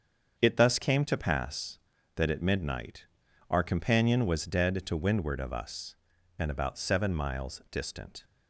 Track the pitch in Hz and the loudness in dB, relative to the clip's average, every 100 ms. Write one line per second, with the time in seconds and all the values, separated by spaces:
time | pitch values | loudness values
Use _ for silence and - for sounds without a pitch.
0 | _ _ _ _ 117 - 123 - - 139 | _ _ _ _ 2 6 4 4 2 2
1 | 147 143 - 71 64 - - - _ _ | 2 -2 0 -2 -2 -10 -12 -16 _ _
2 | _ - 78 76 87 98 76 64 58 - | _ -2 0 2 0 0 -2 -6 -8 -18
3 | - _ _ _ _ 87 87 87 - 113 | -20 _ _ _ _ 0 2 -2 2 4
4 | 117 120 107 82 - 90 90 95 - 80 | 4 4 2 0 0 0 2 0 -4 -2
5 | 92 107 76 67 65 60 - - - - | 0 0 0 -4 -4 -6 -8 -12 -14 -18
6 | _ _ _ - 78 71 67 - - 95 | _ _ _ -4 -4 0 -4 -4 -2 0
7 | 101 82 71 65 65 - - - - - | 2 0 -2 -4 -6 -10 -8 -6 -6 -10
8 | - - _ _ | -14 -16 _ _